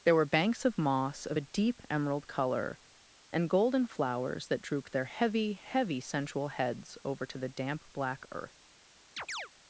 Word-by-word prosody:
There 170 - +9
were 160 -1 +7
banks 165 - +3
of 235 -7 +3
moss 135 -2 +1
of 150 - -1
a 155 - +2
deep 210 - 0
emerald 145 -1 0
color, 130 -2 0 0.5
and 165 0 +2
golden 245 +6 +5
flowers 130 - -2
that - - 0
drooped 145 -2 -4
their 130 -1 +1
heavy 220 - +1
heavy 195 - 0
sensual 140 +1 -2
heads 125 -4 -3
over 135 -1 -3
to - - -10
the 130 -1 -4
damp 135 +4 -4
black 135 -1 -3
earth. - - -9
145 Hz, 160 wpm, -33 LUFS, 135-205 Hz, 0.5 s, There